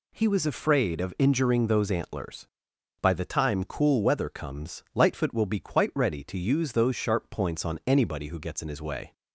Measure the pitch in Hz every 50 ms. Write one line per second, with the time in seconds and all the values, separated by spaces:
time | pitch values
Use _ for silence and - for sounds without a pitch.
0 | _ _ _ - 220 220 196 185 147 156 - - - 156 147 139 113 90 82 80
1 | 90 92 - - 135 139 135 127 131 123 123 120 117 104 110 107 104 95 98 85
2 | - _ - 71 - - - - - _ _ _ _ _ _ _ _ _ _ _
3 | - 95 92 80 90 _ - 151 131 131 107 95 92 _ - - 147 151 143 117
4 | 98 120 143 127 90 73 _ - - 71 69 71 76 80 - - _ _ _ 110
5 | 131 - - - 165 - - 113 107 92 98 98 _ - - 156 196 214 _ 139
6 | 127 98 78 71 69 - - 90 87 101 139 165 165 131 - 113 113 127 123 -
7 | - 123 110 113 _ _ - - 98 87 82 82 - 85 82 78 _ - 139 143
8 | 120 78 78 73 73 73 85 78 78 82 78 - - 78 73 73 76 76 71 60
9 | 53 - _ _ _ _